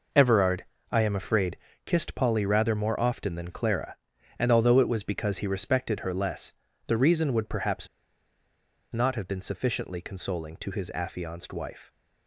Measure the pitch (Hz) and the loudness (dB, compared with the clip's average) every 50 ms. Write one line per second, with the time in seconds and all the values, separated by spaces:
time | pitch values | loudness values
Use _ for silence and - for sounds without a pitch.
0 | _ _ _ 143 135 123 117 101 95 92 92 - - _ _ _ _ _ - 113 | _ _ _ 4 6 8 6 6 6 4 2 -2 -6 _ _ _ _ _ 0 2
1 | 110 107 101 95 - - 113 107 95 87 90 _ _ _ _ _ _ - - 165 | 2 2 0 -2 -2 0 2 2 2 0 -4 _ _ _ _ _ _ -2 0 0
2 | - - - - 135 120 113 110 101 98 104 107 110 113 110 104 104 110 113 - | 0 -2 -2 0 0 2 2 0 0 2 2 2 2 2 0 0 0 -2 0 0
3 | 117 123 120 - - 98 85 85 85 87 - - - 110 101 78 - - - _ | 0 -2 -2 -2 -6 -4 -4 -4 -8 -8 -6 -2 0 0 0 0 -2 -8 -12 _
4 | _ _ _ _ _ _ _ - 127 120 120 117 113 120 123 131 123 113 120 110 | _ _ _ _ _ _ _ -2 2 4 4 6 6 6 6 6 6 4 0 -2
5 | - - 127 - - 104 98 - - 95 95 95 - _ 131 127 - - 107 98 | -2 -4 -4 -2 -2 -2 -2 -2 -2 -2 -2 -4 0 _ -2 -2 0 -2 -4 -2
6 | - 92 90 92 98 92 78 - - - _ _ _ _ _ _ _ - 117 113 | -2 -4 -2 -2 -2 -2 -4 -6 -10 -12 _ _ _ _ _ _ _ -2 2 4
7 | 127 156 175 151 160 147 123 113 107 _ - 98 - 107 95 - - - _ _ | 4 4 4 2 0 0 0 -2 -2 _ -6 -4 -2 -4 -4 -4 -8 -14 _ _
8 | _ _ _ _ _ _ _ _ _ _ _ _ _ _ _ _ _ _ - 113 | _ _ _ _ _ _ _ _ _ _ _ _ _ _ _ _ _ _ -2 0
9 | 120 131 - 117 95 - 98 92 - - 92 - - 143 - - - - 92 87 | 0 0 0 -2 -4 -4 -4 -6 -4 -6 -4 -2 -2 -2 -2 -2 -6 -6 -8 -8
10 | - - 95 92 - - 92 85 80 78 80 - - 95 98 107 90 - - 82 | -8 -8 -8 -6 -4 -4 -4 -4 -6 -8 -10 -8 -8 -6 -4 -4 -6 -4 -4 -6
11 | 87 82 - 90 85 82 82 85 - - - 85 78 - - - - _ _ _ | -6 -6 -6 -8 -8 -6 -8 -10 -10 -10 -8 -8 -8 -8 -10 -14 -20 _ _ _
12 | _ _ _ _ _ | _ _ _ _ _